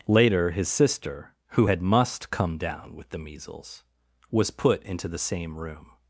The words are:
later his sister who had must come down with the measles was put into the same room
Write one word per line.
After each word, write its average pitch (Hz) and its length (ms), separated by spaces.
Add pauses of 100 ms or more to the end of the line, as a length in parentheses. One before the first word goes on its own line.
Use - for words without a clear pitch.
later 107 440
his 87 180
sister - 680 (140)
who 113 180
had 92 180
must 113 500
come 85 280
down 78 360
with 78 160
the - 80
measles 78 680 (460)
was 110 200
put - 320
into 95 260
the 82 100
same 82 400
room 78 340 (180)